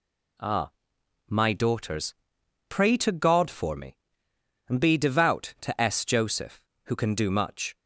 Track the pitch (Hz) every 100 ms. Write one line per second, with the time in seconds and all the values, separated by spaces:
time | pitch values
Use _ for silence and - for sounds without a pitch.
0 | _ _ _ _ 101 101 73 _ _ _
1 | _ _ _ 104 110 104 117 113 - 78
2 | - _ _ _ _ _ _ - 202 240
3 | - 170 165 170 175 - 80 71 65 _
4 | _ _ _ _ _ _ _ 127 165 160
5 | 143 135 165 85 - - - - 117 -
6 | - 117 110 - - - _ _ - 123
7 | 107 107 104 101 95 - - -